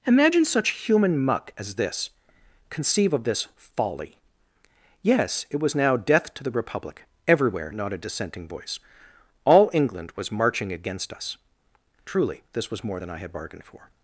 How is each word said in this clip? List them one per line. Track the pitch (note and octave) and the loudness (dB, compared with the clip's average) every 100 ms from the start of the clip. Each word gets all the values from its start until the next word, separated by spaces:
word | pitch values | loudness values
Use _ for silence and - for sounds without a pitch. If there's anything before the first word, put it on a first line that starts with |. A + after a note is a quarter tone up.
| - | 4
Imagine | B3 D#4 E4+ | 6 6 4
such | D#4 A#3 - - | 2 0 0 -4
human | - G#3+ G3 D3+ | 2 4 4 2
muck | C3+ A2+ - - | 2 0 -4 -12
as | G2+ | -10
this; | F#2+ F#2+ - - _ _ _ _ _ _ | -4 -4 -4 -10 _ _ _ _ _ _
conceive | - D3 - G3 | -6 -2 2 2
of | C#3+ | 0
this | A#2 G#2+ - | -2 -4 -6
folly! | _ _ - G#2+ D2 D2 _ _ _ _ _ _ _ _ _ | _ _ -4 -2 -4 -12 _ _ _ _ _ _ _ _ _
Yes, | G3 B3+ G2+ - - | 2 2 0 -4 -6
it | D3 | -2
was | D3+ | -2
now | C#3+ C#3 | 2 2
"Death | B2+ G2+ D#3 - | 2 4 2 2
to | - | -10
the | C#3 | -4
Republic!" | A#2 - G2+ - - _ _ - | -4 -4 -8 -10 -16 _ _ 2
everywhere | D#3+ B2+ F#2 D#2 | 4 4 0 -8
not | G#2+ G2+ | -6 -6
a | F#2+ | -6
dissenting | G2+ - F2+ F#2 E2 | -8 -8 -8 -8 -12
voice. | F2 - - _ - - _ _ _ | -12 -12 -14 _ -20 -20 _ _ _
All | - E3+ G#3 | 6 8 8
England | D#3+ C#3 F2+ E2+ | 2 0 -2 -12
was | - G2 | -10 -6
marching | G#2+ A#2 - G2+ | 2 2 2 -6
against | F2 F#2 F#2 - | -6 -6 -8 -10
us! | - - - _ _ _ _ _ _ | -10 -12 -14 _ _ _ _ _ _
Truly, | - G3 B2 C#2+ _ | -4 0 0 -4 _
this | A#2+ - | -8 -6
was | A2 | -8
more | A2 F#2 | -6 -6
than | F2+ | -8
I | E2+ | -10
had | F2 | -10
bargained | E2+ D#2 - | -10 -12 -16
for. | - - - _ | -20 -20 -20 _